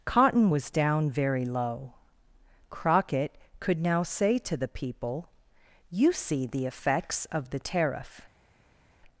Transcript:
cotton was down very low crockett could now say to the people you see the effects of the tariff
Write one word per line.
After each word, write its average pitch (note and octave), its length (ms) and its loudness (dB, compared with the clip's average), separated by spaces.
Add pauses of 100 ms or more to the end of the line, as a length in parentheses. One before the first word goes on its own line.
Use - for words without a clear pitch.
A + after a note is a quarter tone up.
cotton A#3+ 440 4
was D3 240 2
down D3+ 400 2
very C3+ 340 0
low B2 500 -4 (720)
crockett D#3+ 680 0 (220)
could F3 200 0
now E3+ 220 2
say G3+ 340 0
to A#3+ 180 -4
the B2+ 140 -2
people B2+ 640 -8 (600)
you A#3+ 220 4
see C3+ 340 -2
the C3 200 -4
effects - 680 -2
of D3 160 -4
the C#3 100 -6
tariff D3 600 -4 (1000)